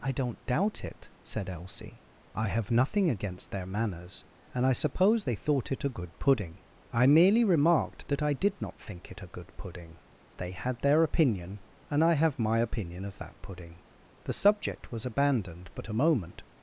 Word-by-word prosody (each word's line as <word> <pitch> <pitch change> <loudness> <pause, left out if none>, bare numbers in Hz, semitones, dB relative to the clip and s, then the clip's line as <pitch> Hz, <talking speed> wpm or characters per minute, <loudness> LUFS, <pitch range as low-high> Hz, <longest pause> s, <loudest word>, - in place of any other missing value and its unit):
"I 135 - -2
don't 125 -3 -5
doubt 190 +12 0
it," - - -11
said 105 -4 -1
Elsie. 90 0 -1 0.3
"I 110 +1 -2
have 105 +1 -3
nothing 140 - +2
against 100 - -1
their 95 -2 -6
manners. 95 -4 -4 0.3
And 125 0 0
I 130 - +3
suppose 185 - +4
they 120 -4 -1
thought 140 +4 -1
it 135 +2 -4
a 140 - 0
good 90 -7 -11
pudding! 100 -10 0 0.3
I 125 +1 +3
merely 185 - +6
remarked 170 -3 +1
that 140 +1 -2
I 150 -1 +1
did 195 +7 -2
not - - -8
think 90 -4 -11
it - - -11
a - - -9
good - - -14
pudding! 85 -2 -12 0.4
They 90 0 -6
had 120 +6 -5
their 145 +3 +3
opinion, 105 - 0 0.3
and 145 +2 +1
I 165 0 +4
have 155 -2 0
my 115 0 +1
opinion 95 -5 -5
of 100 - -9
that - - -13
pudding." 85 -3 -13 0.4
The - - -3
subject 205 +1 +4
was 115 -1 +4
abandoned, 110 -10 -2
but - - -10
a 110 +2 -4
moment 130 - 0
120 Hz, 190 wpm, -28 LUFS, 95-150 Hz, 0.4 s, merely